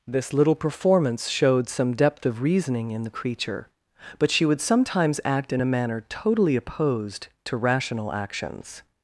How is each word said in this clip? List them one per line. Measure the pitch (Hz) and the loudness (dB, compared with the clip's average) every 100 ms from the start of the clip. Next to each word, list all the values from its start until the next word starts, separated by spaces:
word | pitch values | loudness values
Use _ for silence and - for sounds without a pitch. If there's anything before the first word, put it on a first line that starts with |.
| - | -2
This | 131 - | -4 0
little | 139 151 | 4 4
performance | 156 156 - 185 190 139 117 - | 4 -2 0 4 4 2 -2 -6
showed | - 135 127 120 | 2 4 4 0
some | - 123 | 0 0
depth | 120 143 - | 2 2 2
of | 131 113 | -4 -2
reasoning | 139 190 151 120 113 | 0 0 0 -4 -4
in | 110 | -6
the | 113 | -6
creature, | - 127 117 - 101 - _ _ _ - - | -6 -6 -6 -6 -6 -10 _ _ _ -20 -2
but | 151 | 0
she | - | 2
would | 160 151 | 2 2
sometimes | - 233 254 185 160 147 | 2 2 2 2 0 0
act | - 135 139 | 0 -2 0
in | 127 | -2
a | 127 | 0
manner | 127 120 113 - | 0 0 -4 -8
totally | - 214 220 180 123 | -4 0 2 4 2
opposed | - - 151 120 104 - - _ - | -2 -2 0 0 -4 -10 -18 _ -8
to | 123 | -2
rational | 123 131 - 117 107 | 0 0 -2 -6 -4
actions. | 104 101 - 71 - - - _ _ | -6 -6 -8 -8 -10 -16 -20 _ _